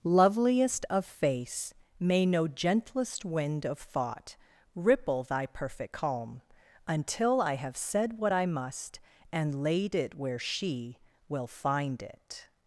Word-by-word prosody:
Loveliest 235 +9 +6
of 195 -1 +1
face, 130 -8 -2 0.3
may 180 +1 +4
no 170 -3 +4
gentlest 225 - 0
wind 150 -5 -2
of 145 - -2
thought 125 -4 -5 0.4
ripple 225 - +3
thy 135 +1 -2
perfect 135 0 -8
calm, 125 -5 -4 0.5
until 230 - +2
I 140 - +1
have 130 -1 -7
said 225 +2 0
what 210 -2 +2
I 185 -1 +3
must, 130 -7 -5 0.3
and 150 -4 -1
laid 185 +6 +1
it - - -1
where 130 -3 -4
she 125 -8 -3 0.3
will 135 -5 -4
find 140 -1 -1
it! - - -14
155 Hz, 135 wpm, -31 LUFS, 135-195 Hz, 0.5 s, Loveliest